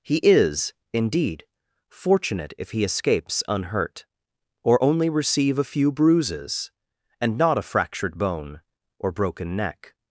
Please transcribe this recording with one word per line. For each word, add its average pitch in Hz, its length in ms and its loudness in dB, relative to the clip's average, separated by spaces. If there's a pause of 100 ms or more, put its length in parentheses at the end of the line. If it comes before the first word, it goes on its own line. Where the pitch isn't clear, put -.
He 147 160 -2
is, 101 560 4 (200)
indeed, 113 520 -2 (440)
fortunate 113 680 0
if - 140 -10
he 110 120 0
escapes - 640 -2
unhurt, 98 580 -4 (580)
or 120 200 4
only 165 280 2
receive 139 500 0
a 139 60 0
few 143 260 0
bruises 139 800 0 (500)
and 113 160 0
not 156 220 2
a 92 40 -4
fractured 85 560 -4
bone 80 440 -4 (380)
or 98 120 -2
broken 87 440 -4
neck. - 380 -8 (180)